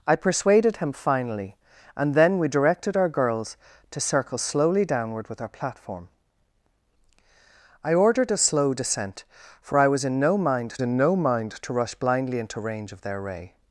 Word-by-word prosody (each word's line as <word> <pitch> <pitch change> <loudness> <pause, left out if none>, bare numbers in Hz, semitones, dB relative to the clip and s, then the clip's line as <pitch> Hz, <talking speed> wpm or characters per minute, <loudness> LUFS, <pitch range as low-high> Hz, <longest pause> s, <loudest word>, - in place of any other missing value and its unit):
I 155 - +6
persuaded 200 +6 +3
him 160 -7 -4
finally, 120 -9 -3 0.4
and 145 +1 -1
then 170 +4 +6
we 160 - +1
directed 170 +8 +1
our 185 -2 +3
girls 120 -7 -2 0.4
to - - -9
circle - - -1
slowly 165 +7 +1
downward 110 - -4
with - - -12
our - - -8
platform. 90 -1 -10 1.7
I 155 - 0
ordered 230 +7 +4
a 210 - 0
slow 145 -6 +3
descent, 105 -6 -4 0.4
for 145 - -2
I 140 0 +7
was 140 0 0
in 130 0 -1
no 155 +8 +3
mind 130 - -1
in 125 0 -1
no 150 +8 +3
mind 120 - -1
to - - -8
rush 120 -1 -2
blindly 125 0 -1
into 115 0 -8
range 110 -2 -8
of 100 -1 -18
their 100 0 -7
ray. 95 -2 -11
135 Hz, 170 wpm, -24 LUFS, 110-165 Hz, 1.7 s, I